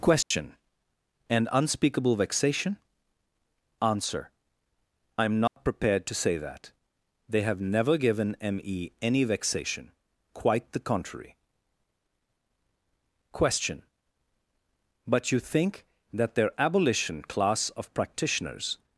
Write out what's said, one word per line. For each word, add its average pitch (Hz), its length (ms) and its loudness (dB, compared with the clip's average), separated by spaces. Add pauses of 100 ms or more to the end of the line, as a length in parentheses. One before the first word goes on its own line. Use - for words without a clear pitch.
Question: 143 540 2 (720)
And 117 220 4
unspeakable 131 640 2
vexation? 139 640 0 (1040)
Answer: 101 480 -2 (840)
I 110 100 2
am 107 140 0
not - 240 0
prepared 104 460 0
to 110 80 -8
say 87 220 0
that. 73 340 -12 (580)
They 110 120 0
have 101 180 -2
never 110 380 2
given 110 440 0
ME 98 600 -6
any 127 240 2
vexation; 82 680 -4 (420)
quite 117 380 0
the - 80 -6
contrary. - 560 -6 (2000)
Question: - 500 -2 (1200)
But 123 280 0
you 123 80 2
think - 440 -2 (280)
that 113 220 -2
their 110 220 4
abolition 139 640 0
class 104 500 0
of - 220 -12
practitioners? - 840 -4 (200)